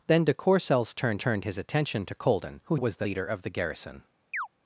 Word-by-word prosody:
Then 165 0 +7
De 150 -2 +4
Courcelles 175 - +4
turned 110 -7 -1
turned 105 -3 0
his 105 -3 -5
attention 135 -10 -1
to - - -9
Colden, 70 - 0
who 165 - +1
was 125 -7 -1
the 105 - -3
leader 95 -3 -2
of 110 -4 -5
the - - -5
garrison. - - -4
115 Hz, 205 wpm, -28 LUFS, 100-150 Hz, -, Then